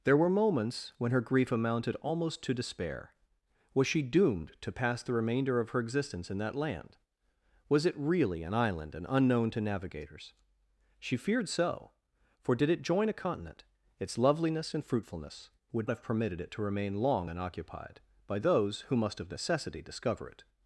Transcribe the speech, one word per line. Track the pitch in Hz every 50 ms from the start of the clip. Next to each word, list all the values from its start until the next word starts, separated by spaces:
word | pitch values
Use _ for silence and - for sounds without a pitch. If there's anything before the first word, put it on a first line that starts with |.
| _
There | 131 139
were | 147 165 175
moments | 185 202 220 220 175 123 104 117 - - - - _
when | _ 123 117
her | 123 127
grief | 113 - 131 131 127 -
amounted | 131 113 113 117 117 117 117 123 107
almost | - - 143 160 165 165 165 - - -
to | - 131
despair. | 120 123 - - - 90 80 67 58 - - _ _ _ _ _ _ _ _ _ _ _ _ _
Was | 135 135
she | - - 160
doomed | 143 123 123 170 202 151 104 85 78 - - _
to | - 113
pass | 92 - 127 120 120 117 -
the | - 123
remainder | 117 113 113 117 131 139 135 123 120
of | 113 113
her | - 123
existence | 117 113 120 143 135 - - 87 - -
in | 98 98
that | 107 110 -
land? | 139 151 156 120 76 - - - _ _ _ _ _ _ _ _ _ _ _ _ _ _ _
was | 139 151 151
it | 175 -
really | 156 143 151 180 180 139 98 87 82 80
an | 82 104
island | 117 120 110 92 80 78 80 78
and | 80 87
unknown | - 131 135 135 127 123 120 117 113
to | - 117
navigators? | 107 107 101 92 95 90 - 76 76 - - - - - _ _ _ _ _ _ _ _ _ _ _ _ _ _
She | - - 135
feared | 117 - - 220 254 208
so: | 156 - - 170 - - - - - _ _ _ _ _ _ _ _ _ _
for | _ - 123
did | 120 147 143
it | 131 123
join | 131 - 170 196 214
a | 220 202
continent, | - - 180 170 87 85 82 - - - _ _ _ _ _ _
its | _ 98 92 -
loveliness | 117 117 139 147 160 165 160 160 160 156 - -
and | 156 139
fruitfulness | - 131 117 101 - - 82 76 73 - - - - _ _ _ _
would | - 117 107 117
have | 117 -
permitted | - - 117 110 113 104 90 82
it | 85 -
to | - -
remain | 104 101 101 101 101 101 98 101
long | 117 139 131 101 87 82
unoccupied | 85 90 90 90 - 85 80 - - - - - - - _ _ _ _ _
by | - 101 101
those | 107 175 180 123 104 101 101 - - -
who | 139
must | 117 110 104 - -
of | 104 92
necessity | - - - - 170 147 - 117 - -
discover | - - - - - 120 104 - - -
it. | - - - _ _ _ _